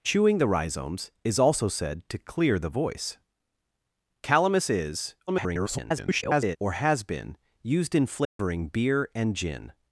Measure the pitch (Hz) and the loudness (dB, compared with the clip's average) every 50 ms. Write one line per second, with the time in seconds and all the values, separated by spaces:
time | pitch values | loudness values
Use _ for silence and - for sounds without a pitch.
0 | _ - - 202 208 214 214 190 143 107 95 80 80 80 69 73 67 73 87 95 | _ 0 2 4 6 6 6 4 4 4 4 2 0 -2 -4 -4 -4 -4 -6 -6
1 | - - _ _ _ 113 101 104 123 143 151 - 117 98 - - - 73 76 85 | -8 -12 _ _ _ 0 2 4 4 4 4 4 0 -2 -2 -2 -4 -4 -4 -6
2 | - _ - - _ - - - 170 147 107 90 76 80 71 120 160 - - - | -8 _ -10 -10 _ -10 -2 0 2 2 2 2 0 -2 -2 -2 -2 -2 -4 -6
3 | - - - _ _ _ _ _ _ _ _ _ _ _ _ _ _ _ _ _ | -10 -10 -10 _ _ _ _ _ _ _ _ _ _ _ _ _ _ _ _ _
4 | _ _ _ _ - - 143 156 180 196 196 190 - - 117 92 78 76 78 - | _ _ _ _ 2 4 6 6 6 4 2 2 2 2 0 0 0 -4 -6 -8
5 | - - - _ _ - 190 180 - 90 87 87 95 - - - 123 107 - - | -10 -10 -14 _ _ -4 -2 -2 -2 -2 -2 -2 -2 -2 -4 -6 -4 -4 -6 -4
6 | - - - - - - 147 147 120 98 85 _ 101 101 92 98 135 156 151 123 | -2 -2 -2 -2 0 0 0 2 2 0 -2 _ -2 -2 -2 0 0 0 0 0
7 | 104 - 90 67 52 55 95 _ _ _ _ _ - 113 143 175 170 - - 156 | -2 -6 -8 -8 -8 -10 -14 _ _ _ _ _ -4 -2 0 0 0 2 2 2
8 | 135 - - - 147 - _ - 101 90 85 85 82 73 - 113 117 131 139 139 | 2 2 0 -4 -4 -4 _ -4 -4 -2 -2 -4 -4 -4 -2 0 0 2 0 0
9 | 139 - _ 113 113 110 101 - 92 82 71 58 52 - - _ _ _ | -2 -4 _ -2 -2 0 -2 -2 -4 -6 -6 -8 -12 -16 -20 _ _ _